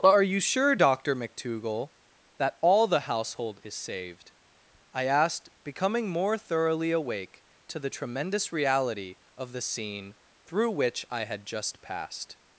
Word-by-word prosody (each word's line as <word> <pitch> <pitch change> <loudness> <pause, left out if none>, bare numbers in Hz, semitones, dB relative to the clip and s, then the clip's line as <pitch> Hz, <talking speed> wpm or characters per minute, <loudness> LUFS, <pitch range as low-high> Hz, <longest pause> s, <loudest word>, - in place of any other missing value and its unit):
"But 190 +1 +10
are 200 - +8
you 195 0 +2
sure, 275 +7 +5
Doctor 135 - +5
McTougall, 115 -3 -5 0.5
that - - -1
all 200 +7 +7
the 145 - +1
household 110 -2 -3
is 105 - -10
saved?" 90 -2 -8 0.6
I 130 0 -1
asked, 150 +5 +3 0.2
becoming 195 - -1
more 195 +6 +1
thoroughly 160 -3 0
awake 120 - -3 0.3
to - - -6
the 140 -2 -3
tremendous 145 +10 -2
reality 130 - 0 0.2
of 130 -1 -9
the 125 0 -6
scene 100 -3 -5 0.3
through 220 +7 +1
which 125 - 0
I 120 -2 -3
had 105 -1 -6
just 110 +1 -4
passed. - - -8
135 Hz, 150 wpm, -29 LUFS, 110-180 Hz, 0.6 s, But